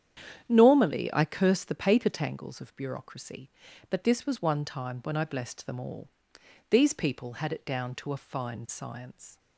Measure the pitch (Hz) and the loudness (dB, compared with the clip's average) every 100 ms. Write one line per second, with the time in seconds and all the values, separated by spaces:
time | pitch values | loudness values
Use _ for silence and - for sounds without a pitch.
0 | _ - - - - 226 240 285 175 - | _ -20 -20 -20 4 8 10 8 4 0
1 | - - 156 - 185 185 - - - 233 | -2 0 0 2 2 2 -2 -4 2 4
2 | 220 - 135 135 - - 120 - 135 127 | 2 -2 -6 -6 -12 -14 -18 -10 -8 -8
3 | - 131 - - 131 _ - - _ 185 | -12 -18 -16 -16 -18 _ -20 -20 _ -2
4 | 226 240 - 254 165 147 143 139 127 127 | 2 2 -2 -2 0 0 -4 -8 -8 -8
5 | 147 151 156 156 151 - - 127 131 113 | -4 -4 -2 -6 -8 -12 -10 -8 -8 -12
6 | - _ _ - _ _ _ 233 285 - | -16 _ _ -20 _ _ _ 4 4 0
7 | 139 - 123 117 156 160 - 131 127 127 | -4 -4 -12 -8 -6 -6 -6 -6 -6 -8
8 | 147 139 _ 139 123 117 117 - 127 120 | -8 -8 _ -8 -6 -8 -12 -12 -12 -12
9 | 127 - - - _ | -16 -20 -20 -20 _